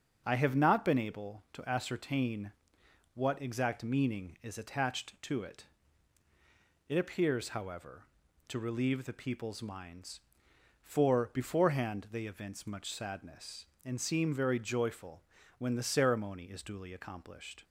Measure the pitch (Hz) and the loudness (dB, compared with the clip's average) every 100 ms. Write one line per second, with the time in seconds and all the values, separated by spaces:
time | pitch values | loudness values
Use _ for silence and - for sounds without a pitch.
0 | _ _ 120 123 139 131 151 220 208 135 | _ _ 0 2 4 6 6 6 6 4
1 | 110 104 101 107 _ - - 127 - 120 | 2 -4 -8 -10 _ -10 -2 -2 0 -6
2 | - 139 123 110 101 - _ _ _ _ | -2 0 0 -2 -8 -12 _ _ _ _
3 | _ 120 131 139 135 113 123 117 117 135 | _ -2 0 0 -4 0 0 0 0 2
4 | 135 104 90 85 117 107 104 139 131 - | 2 0 -8 -12 -12 -10 -6 0 0 -2
5 | - _ - 139 90 - - _ _ _ | -10 _ -4 -4 -4 -12 -20 _ _ _
6 | _ _ _ _ _ _ _ _ _ 156 | _ _ _ _ _ _ _ _ _ -2
7 | 180 - 170 123 - 113 95 87 69 64 | 0 2 2 2 -2 -6 -6 -8 -12 -18
8 | - _ _ _ - 123 113 117 127 131 | -20 _ _ _ -8 -4 -2 0 0 0
9 | 127 - 131 120 113 104 110 95 90 90 | -4 -8 -6 -4 -6 -6 -8 -10 -12 -14
10 | 90 - _ _ _ _ _ _ - - | -14 -16 _ _ _ _ _ _ -2 4
11 | 139 127 117 131 - 160 180 139 113 104 | 6 6 4 -4 0 6 6 6 0 -4
12 | 104 113 110 98 101 95 - 98 - - | -6 -6 -6 -6 -10 -8 -8 -8 -8 -6
13 | 104 98 87 78 - - - _ 131 123 | -6 -6 -10 -16 -14 -16 -18 _ -6 -4
14 | - 160 160 135 131 123 104 120 117 - | 0 2 2 2 2 2 2 2 2 0
15 | 92 - _ - - _ 123 120 123 - | -16 -16 _ -20 -20 _ 0 0 2 4
16 | 135 117 101 92 90 98 - 101 92 90 | 6 4 0 -8 -10 -10 -8 -8 -8 -10
17 | - 90 87 90 - - - | -10 -12 -14 -14 -14 -16 -20